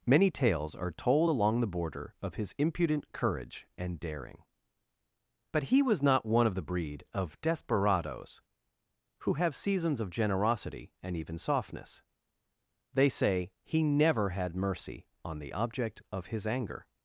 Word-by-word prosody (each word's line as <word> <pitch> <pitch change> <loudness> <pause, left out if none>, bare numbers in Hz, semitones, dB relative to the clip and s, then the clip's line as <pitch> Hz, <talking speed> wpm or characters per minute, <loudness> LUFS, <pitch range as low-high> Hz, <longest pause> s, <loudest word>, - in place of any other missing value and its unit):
Many 165 +10 +7
tales 85 - +1
are 90 0 -4
told 150 - +3
along 115 -7 +3
the 120 - +2
border 85 -4 -5
of - - -6
his 105 - -4
impudent 155 0 +1
courage - - -3
and 90 -2 -5
daring. 75 -6 -8 1.1
But 155 - +1
he 265 - +5
was 220 - +2
not 130 -4 +5
one 115 +2 +4
of 110 - +2
the 95 - -2
breed 80 -4 -4
of 90 -5 -4
desperadoes 105 - 0 0.8
who - - 0
have 165 -1 0
seasons 170 -8 0
of 105 -5 -3
generosity 105 +1 0
and 90 -1 -5
even 80 0 -6
softness. - - -3 0.9
They 135 +1 +6
say 95 -6 +1
he 160 - +1
never 150 -8 +4
had 90 -2 -3
mercy 95 -4 -4 0.2
on 80 -2 -6
the 70 -2 -9
object 115 +1 -3
of 95 -2 -6
his 110 0 -2
anger. 120 0 -3
110 Hz, 150 wpm, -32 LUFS, 90-145 Hz, 1.1 s, Many